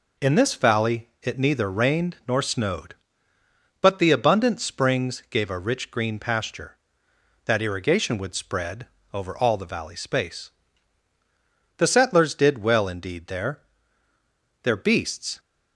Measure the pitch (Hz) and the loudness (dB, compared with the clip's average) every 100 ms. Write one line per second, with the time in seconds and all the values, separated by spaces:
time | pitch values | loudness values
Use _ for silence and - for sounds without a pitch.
0 | _ _ 139 165 277 - 123 107 113 117 | _ _ 2 4 2 2 2 4 2 -2
1 | - _ 127 123 135 135 101 98 127 156 | -8 _ -8 -2 0 0 -2 2 0 0
2 | 175 - - 127 135 - 104 85 - - | -4 -8 -4 -2 -2 -2 -2 -4 -10 -20
3 | _ _ _ _ _ _ _ _ 190 190 | _ _ _ _ _ _ _ _ 2 4
4 | 170 131 139 202 247 190 - - 131 131 | 2 4 4 4 2 -2 -8 0 0 2
5 | 127 123 _ 113 104 90 92 123 - 120 | -2 -6 _ -4 -4 -4 -4 -6 -6 -4
6 | 113 107 - 113 - - - _ _ _ | -4 -4 -4 -4 -4 -14 -18 _ _ _
7 | _ _ _ _ - 110 110 98 92 196 | _ _ _ _ -2 -2 0 -2 0 0
8 | - 110 95 - - 95 87 110 - _ | 0 -4 -6 -10 -6 -6 -6 -10 -16 _
9 | _ 101 92 - 123 104 87 87 80 87 | _ -10 -8 0 0 0 -4 -10 -10 -12
10 | - 139 85 - - _ _ _ _ _ | -4 -4 -4 -12 -18 _ _ _ _ _
11 | _ _ _ _ _ _ _ _ 165 247 | _ _ _ _ _ _ _ _ 2 4
12 | 254 175 156 - 143 131 104 117 98 90 | 4 4 2 4 2 2 2 2 2 -6
13 | 92 87 82 92 110 147 _ _ _ _ | -8 -10 -8 -6 -6 -8 _ _ _ _
14 | _ _ _ _ _ _ 123 104 208 220 | _ _ _ _ _ _ -2 0 2 0
15 | - - - - _ _ _ | -2 -10 -12 -14 _ _ _